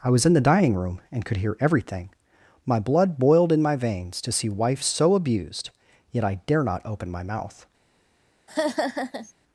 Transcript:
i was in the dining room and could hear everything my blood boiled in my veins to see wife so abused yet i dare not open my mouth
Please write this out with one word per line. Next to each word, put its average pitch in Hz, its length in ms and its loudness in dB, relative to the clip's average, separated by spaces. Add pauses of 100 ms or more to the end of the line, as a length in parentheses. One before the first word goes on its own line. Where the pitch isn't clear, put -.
i 127 60 0
was 123 160 4
in 170 80 6
the 151 80 6
dining 143 340 4
room 90 240 -4 (120)
and 120 140 -6
could 110 120 -4
hear 101 220 -2
everything 123 500 -2 (560)
my 120 140 2
blood 151 400 0
boiled 160 320 4
in 156 100 4
my 147 140 0
veins 98 460 -6
to 120 100 -6
see 113 180 -2
wife 113 320 -2
so 170 340 2
abused 113 540 -4 (420)
yet 117 120 -2
i 98 240 -2
dare 151 160 2
not 95 220 -4
open 101 260 -8
my 87 120 -8
mouth - 440 -10 (1900)